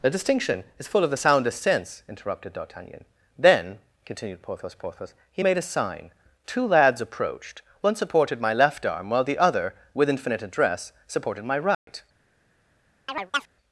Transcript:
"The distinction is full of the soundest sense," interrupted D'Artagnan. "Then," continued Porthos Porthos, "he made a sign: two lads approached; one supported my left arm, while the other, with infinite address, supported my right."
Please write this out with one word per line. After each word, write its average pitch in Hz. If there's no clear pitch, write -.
"The 127
distinction 180
is -
full 202
of 147
the 139
soundest 135
sense," 139
interrupted 98
D'Artagnan. -
"Then," 107
continued 101
Porthos 92
Porthos, -
"he 185
made 185
a 175
sign: 87
two 254
lads 139
approached; -
one 208
supported 151
my 110
left 135
arm, 90
while 123
the 143
other, 107
with 143
infinite 135
address, 98
supported 107
my 135
right." -